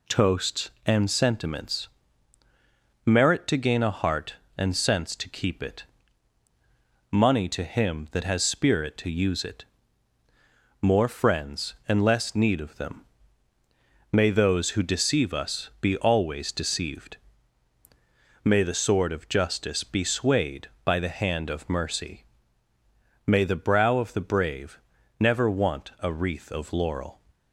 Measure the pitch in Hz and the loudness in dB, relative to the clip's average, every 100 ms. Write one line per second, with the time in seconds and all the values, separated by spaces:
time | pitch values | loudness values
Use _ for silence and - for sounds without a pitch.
0 | _ - 101 92 - - - _ - 107 | _ 2 4 2 -2 -6 -10 _ 0 2
1 | 101 - 127 110 85 73 - - - _ | 2 2 0 0 -6 -8 -8 -10 -10 _
2 | _ _ _ _ _ _ _ _ _ _ | _ _ _ _ _ _ _ _ _ _
3 | - 113 139 175 - 143 127 120 113 101 | 4 6 6 4 -2 -2 2 2 0 0
4 | 87 76 - - _ - 95 90 - 98 | -2 -2 -6 -20 _ -4 -2 0 0 0
5 | 80 - - - 95 - 67 - - _ | -2 -10 -12 -4 -6 -4 -12 -12 -20 _
6 | _ _ _ _ _ _ _ _ _ _ | _ _ _ _ _ _ _ _ _ _
7 | _ 101 117 131 90 - 82 - 104 78 | _ 2 4 4 0 -6 -4 -2 0 -2
8 | 76 90 90 90 - - 143 92 73 - | -6 -4 -2 -2 -2 0 2 2 -2 -8
9 | 92 82 95 87 - - - _ _ _ | -6 -2 -2 -2 -8 -14 -20 _ _ _
10 | _ _ _ _ _ _ _ _ 98 98 | _ _ _ _ _ _ _ _ 2 4
11 | 120 - 120 82 71 71 - - - 104 | 2 2 2 2 -4 -10 -12 -10 -2 2
12 | 104 117 - 107 110 87 76 - 73 - | 2 0 -2 0 0 0 -6 -10 -10 -10
13 | _ _ _ _ _ _ _ _ _ _ | _ _ _ _ _ _ _ _ _ _
14 | _ 107 107 101 101 90 85 107 90 90 | _ 4 4 4 4 4 0 -2 0 0
15 | - 151 110 73 69 - - _ 101 95 | 0 0 0 -2 -6 -8 -12 _ 0 2
16 | 113 117 82 71 69 - - - 82 67 | 2 2 0 -6 -8 -6 -6 -4 -6 -8
17 | - - _ _ _ _ _ _ _ _ | -16 -20 _ _ _ _ _ _ _ _
18 | _ _ _ _ 104 101 87 82 - 98 | _ _ _ _ 2 4 2 -2 2 2
19 | 87 80 - 101 90 - - - - 98 | 2 -4 -2 -2 -2 -4 -8 -8 -4 -4
20 | 87 - 127 131 76 69 - _ - 87 | -2 -2 2 2 0 -8 -18 _ 0 0
21 | 87 - 98 82 78 76 - 90 78 - | -2 -2 -2 -2 -4 -8 -4 -4 -2 -6
22 | 76 76 _ _ _ _ _ _ _ _ | -10 -16 _ _ _ _ _ _ _ _
23 | _ _ - 101 95 87 - 101 110 127 | _ _ 2 2 2 -2 2 4 4 0
24 | 110 104 92 98 85 67 69 - _ _ | -2 -6 -2 0 0 -4 -14 -20 _ _
25 | _ _ 110 117 117 98 101 73 - _ | _ _ 2 2 0 2 0 -2 -12 _
26 | 92 80 92 78 - 80 78 85 85 69 | -6 -2 -4 -4 -8 -8 -4 -2 -2 -4
27 | - - _ _ _ | -10 -18 _ _ _